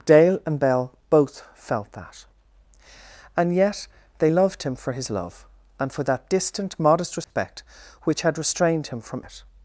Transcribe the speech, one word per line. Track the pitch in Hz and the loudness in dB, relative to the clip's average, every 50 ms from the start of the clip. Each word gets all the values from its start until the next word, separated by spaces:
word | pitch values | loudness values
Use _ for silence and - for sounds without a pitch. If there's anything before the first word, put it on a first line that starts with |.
| - | 6
Dale | - 151 151 165 180 190 - - | 8 8 8 8 6 2 0 -4
and | 160 151 139 | -6 -2 0
Bell | 143 135 127 127 127 127 _ _ _ _ | 2 2 2 0 -2 -6 _ _ _ _
both | 160 156 143 135 - - - - _ | 4 4 4 2 -4 -20 -20 -20 _
felt | - - - 131 110 104 - - | -20 -6 -4 -4 -4 -4 -8 -16
that. | 107 85 - - - - _ _ _ _ _ _ _ _ _ _ _ _ - - - - - - - - - _ | -18 -18 -18 -20 -20 -20 _ _ _ _ _ _ _ _ _ _ _ _ -20 -20 -20 -20 -20 -20 -20 -20 -8 _
And | - 175 175 175 | -2 -2 0 2
yet | 185 190 202 208 - - - _ - _ _ _ _ | 2 0 0 0 -6 -14 -20 _ -20 _ _ _ _
they | 160 156 | 0 2
loved | 160 180 190 190 - - | 4 2 2 0 0 -6
him | - 147 127 | -8 -8 -8
for | - - 139 | -6 -8 -8
his | 123 131 123 - | -8 -8 -8 -6
love, | 107 98 87 87 - - - - - _ _ _ _ - | -6 -6 -6 -8 -12 -20 -20 -20 -20 _ _ _ _ -6
and | 139 131 | -6 -6
for | - - 139 | -4 -4 -2
that | 139 131 123 _ _ | -2 -2 -4 _ _
distant, | 190 185 - - - - 196 190 - - | -2 -2 -2 -4 -8 -8 -8 -8 -6 0
modest | 160 151 160 170 175 - - | 2 2 2 2 0 -8 -8
respect | 170 - _ _ - 95 - _ - - - - - - - - _ | -10 -12 _ _ -6 -6 -6 _ -20 -20 -20 -20 -20 -20 -20 -20 _
which | - 165 151 - | -4 -2 -2 0
had | - 165 151 165 | -2 -2 -2 -2
restrained | 151 - - - 180 165 165 160 147 - | -6 -6 -2 0 0 0 0 -2 -4 -6
him | 131 117 | -10 -12
from | - - - 254 | -12 -10 -12 -12
it. | - - - - - - _ - | -12 -14 -20 -20 -20 -20 _ -20